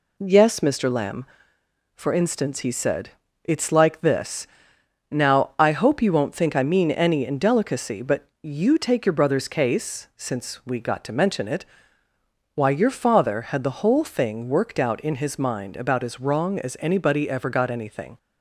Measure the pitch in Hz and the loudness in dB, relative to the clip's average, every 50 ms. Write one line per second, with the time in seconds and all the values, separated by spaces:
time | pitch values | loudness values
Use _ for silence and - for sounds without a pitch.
0 | _ _ _ _ 202 190 185 202 214 226 - - - 147 135 - - 131 123 120 | _ _ _ _ 0 6 8 8 8 8 4 0 0 0 0 0 -2 0 0 0
1 | 104 98 - - 131 _ _ _ _ _ _ _ _ _ _ _ _ _ _ - | -2 -4 -6 -8 -12 _ _ _ _ _ _ _ _ _ _ _ _ _ _ -6
2 | - - - 175 175 165 - - 143 143 135 - - 127 120 - - 120 82 80 | -4 0 0 2 0 0 -2 -4 -4 -4 -4 -4 -6 -4 -4 -2 -2 -2 -2 -2
3 | 104 - _ _ _ _ _ _ _ - 160 - - - 160 156 160 160 160 - | -6 -12 _ _ _ _ _ _ _ -4 -2 -2 -2 2 4 6 6 4 2 0
4 | - 160 120 80 - - - - - _ _ _ _ _ _ _ _ _ _ _ | 0 0 0 0 -2 -8 -10 -12 -12 _ _ _ _ _ _ _ _ _ _ _
5 | _ _ 147 151 147 139 135 135 - - _ - 156 151 151 139 208 277 302 - | _ _ -2 2 4 4 4 4 4 0 _ 2 2 2 4 4 2 2 2 4
6 | 240 208 165 151 143 - - - 175 151 139 139 131 143 180 190 175 156 - - | 2 2 4 2 0 0 -2 -2 -2 0 2 0 0 2 2 2 2 2 0 2
7 | 170 170 165 143 123 107 139 131 190 214 254 226 208 - 139 123 - - 110 95 | 2 2 2 0 -2 -2 -2 0 0 2 2 2 0 -2 -4 -6 -4 -8 -8 -8
8 | 123 139 143 143 _ _ _ _ - 156 143 147 175 254 311 320 - - 247 226 | -2 -2 -2 -2 _ _ _ _ -12 -10 -4 0 2 2 2 2 2 0 0 2
9 | - 208 165 143 147 139 139 135 - - - 165 143 123 143 220 - - - - | 2 0 2 2 2 2 2 0 -2 -4 -2 0 2 2 2 0 -2 -6 -12 -12
10 | - _ _ _ - - 139 123 - - - - _ 123 127 117 107 - 104 - | -14 _ _ _ -8 -6 -6 -6 -6 -10 -16 -14 _ -8 -8 -6 -4 -4 -6 -6
11 | - - 110 127 180 202 - - 107 104 139 190 - _ _ _ _ _ _ _ | -6 -8 -2 0 0 0 0 -4 -6 -6 -6 -8 -8 _ _ _ _ _ _ _
12 | _ _ _ _ _ _ _ _ _ _ _ - 139 135 139 143 202 262 254 - | _ _ _ _ _ _ _ _ _ _ _ 0 0 0 2 2 0 0 0 0
13 | - 240 233 196 143 113 104 110 117 - - 139 123 135 131 - - 214 247 302 | 0 4 4 4 4 2 -2 -4 -6 -4 -6 -4 -4 -4 -4 0 2 2 2 2
14 | 320 - - - 131 110 107 113 117 123 135 170 233 - - - 135 120 110 - | 0 -2 -2 -2 -2 -2 -2 -8 -6 -2 0 0 0 0 -2 -2 0 0 -2 -2
15 | - 156 156 120 147 143 - - 135 127 117 101 98 98 82 - 123 147 135 123 | -4 -6 -4 -4 -4 -6 -4 -2 -2 -2 -2 -4 -8 -10 -10 -6 -2 -2 -2 -2
16 | 123 120 - - 127 139 143 151 170 185 202 - - 127 - - - 160 185 196 | -2 -6 -8 -6 -2 0 0 0 0 -2 -4 -4 -6 -8 -8 -4 -2 0 0 2
17 | 160 151 143 147 147 - 131 127 - 131 123 135 127 120 120 120 110 104 _ - | 2 2 2 2 -2 -2 -4 -4 -4 -2 0 0 0 0 -2 -6 -8 -10 _ -12
18 | - - - _ _ _ _ _ | -12 -12 -16 _ _ _ _ _